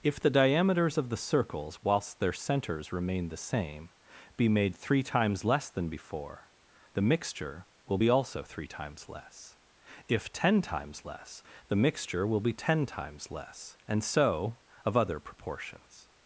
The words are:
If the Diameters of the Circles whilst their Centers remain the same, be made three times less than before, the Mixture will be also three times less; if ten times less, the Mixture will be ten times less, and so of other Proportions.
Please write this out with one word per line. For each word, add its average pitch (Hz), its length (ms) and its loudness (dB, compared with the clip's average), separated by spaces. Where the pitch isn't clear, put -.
If 147 160 0
the 151 120 4
Diameters 160 640 4
of 131 120 -2
the 113 80 -2
Circles 80 680 -2
whilst 101 360 2
their 90 140 2
Centers 87 580 -2
remain 90 380 -2
the 80 80 -8
same, 82 540 -4
be 117 140 4
made 101 260 4
three 139 280 2
times 107 420 0
less 131 240 0
than 85 200 -4
before, 76 640 -10
the 98 100 0
Mixture 90 640 -2
will 95 140 0
be 113 120 4
also 123 360 2
three - 240 -10
times 73 400 -12
less; - 480 -18
if - 240 -2
ten 196 300 4
times 73 440 -6
less, - 380 -14
the 101 80 0
Mixture 104 540 2
will 110 100 2
be 113 140 0
ten 156 340 0
times 73 420 -10
less, - 480 -12
and 107 120 2
so 110 600 0
of 107 120 2
other 90 220 2
Proportions. - 920 -14